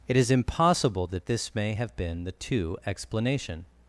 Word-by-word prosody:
It 125 - +3
is 130 -1 +6
impossible 130 - +4
that 90 -1 -7
this 115 -2 -2
may 105 0 -1
have 110 0 -4
been 85 -2 -5
the 95 - -6
two 90 -2 -3
explanation. 110 - -3
105 Hz, 170 wpm, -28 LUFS, 90-125 Hz, -, is